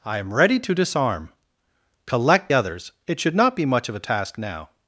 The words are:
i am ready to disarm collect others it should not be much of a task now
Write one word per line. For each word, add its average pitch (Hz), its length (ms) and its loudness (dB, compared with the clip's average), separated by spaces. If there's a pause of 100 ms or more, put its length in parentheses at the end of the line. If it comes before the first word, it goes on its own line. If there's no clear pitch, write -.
i 107 140 -4
am 98 160 -6
ready 196 260 4
to 196 140 -2
disarm 131 580 0 (760)
collect 135 460 2
others 95 400 0 (140)
it 165 120 -4
should 165 160 -2
not 254 220 2
be 170 80 -2
much 127 240 0
of 110 60 -8
a 101 40 -8
task 101 380 -4
now 92 320 -8 (180)